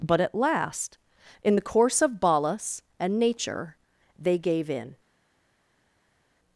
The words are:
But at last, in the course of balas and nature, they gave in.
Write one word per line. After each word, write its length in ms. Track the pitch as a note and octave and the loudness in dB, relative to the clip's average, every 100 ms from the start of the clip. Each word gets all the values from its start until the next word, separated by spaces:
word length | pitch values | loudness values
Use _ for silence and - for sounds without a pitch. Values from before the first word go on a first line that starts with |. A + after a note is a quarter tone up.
But 200 | D#3+ E3 | 2 2
at 140 | F3+ | 2
last, 600 | G#3 C4+ C4 - - - _ _ _ - - | 0 0 0 -4 -6 -10 _ _ _ -20 -4
in 140 | G#3 | 2
the 60 | G3+ | 2
course 400 | - G#3+ A#3+ - | 2 2 4 2
of 200 | D#4 G#3+ | 0 2
balas 640 | F3+ D#3 D3+ G#3 - - _ _ | 2 2 0 -4 -8 -12 _ _
and 200 | F3+ G#3+ | -2 2
nature, 580 | A#3 A#3 - - D#3+ _ _ _ _ - | 0 0 -6 -8 -10 _ _ _ _ -4
they 200 | E3 F3+ | -2 0
gave 320 | F3 E3 D#3 | 0 -2 -2
in. 240 | C3 A#2 C#3 _ _ _ _ _ _ _ _ _ _ _ _ _ _ _ | -6 -8 -18 _ _ _ _ _ _ _ _ _ _ _ _ _ _ _